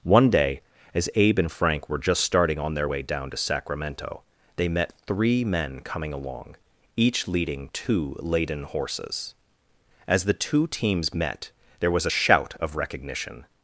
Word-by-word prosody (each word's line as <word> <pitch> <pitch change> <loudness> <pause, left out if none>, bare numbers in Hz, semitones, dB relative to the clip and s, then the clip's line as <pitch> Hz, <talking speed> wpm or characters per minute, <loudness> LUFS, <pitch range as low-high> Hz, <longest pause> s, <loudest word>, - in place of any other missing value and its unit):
One 115 +9 +8
day, 70 - +3 0.3
as 85 +1 0
Abe 105 -1 +6
and 80 -3 +1
Frank 75 -2 0
were - - -2
just - - +2
starting 85 -4 +3
on 75 +1 -3
their 75 0 -1
way 70 -1 -2
down 70 0 -5
to - - -10
Sacramento, 75 0 -4 0.4
they 85 0 +1
met 85 0 -1
three 115 +5 +2
men 80 - -2
coming 75 -1 -6
along, 70 -2 -9 0.4
each 120 +1 +3
leading 85 -6 -3
two 70 -3 -1
laden 80 -3 -1
horses. 70 - -5 0.7
As 95 +1 +3
the 100 - +3
two 150 +8 +1
teams 95 - 0
met - - -4 0.3
there 85 - +2
was 85 -1 +1
a - - +1
shout - - +5
of 80 -2 -4
recognition. 75 -1 -6
85 Hz, 165 wpm, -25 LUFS, 75-95 Hz, 0.7 s, One